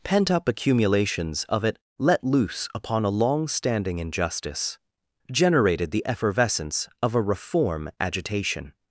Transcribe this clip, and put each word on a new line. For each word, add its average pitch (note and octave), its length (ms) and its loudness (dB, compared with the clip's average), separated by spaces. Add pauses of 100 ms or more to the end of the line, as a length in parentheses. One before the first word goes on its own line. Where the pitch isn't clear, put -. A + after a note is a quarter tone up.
Pent F#3+ 280 2
up - 180 2
accumulations G2+ 960 2
of G#2+ 160 -2
it, A2 140 0 (220)
let D#3 240 2
loose C3 500 0
upon A2 320 -2
a G2+ 40 2
long B2+ 380 2
standing G#2 520 -2
injustice, E2 800 -4 (520)
generated A#2 600 4
the G#2 160 -2
effervescence G#2+ 800 -2 (140)
of A#2+ 120 -2
a A#2+ 60 4
reform G2 680 -2 (100)
agitation. F#2 760 -4 (160)